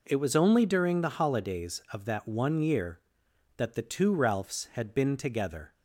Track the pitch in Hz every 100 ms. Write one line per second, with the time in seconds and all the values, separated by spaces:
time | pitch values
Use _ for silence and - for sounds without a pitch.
0 | - 139 143 156 185 233 214 190 175 175
1 | 165 - 156 123 98 90 85 - _ 107
2 | 101 107 - 110 135 160 156 135 87 85
3 | _ _ _ _ _ - 117 - - -
4 | 202 185 120 98 95 - - - 107 131
5 | 135 135 139 113 95 80 73 _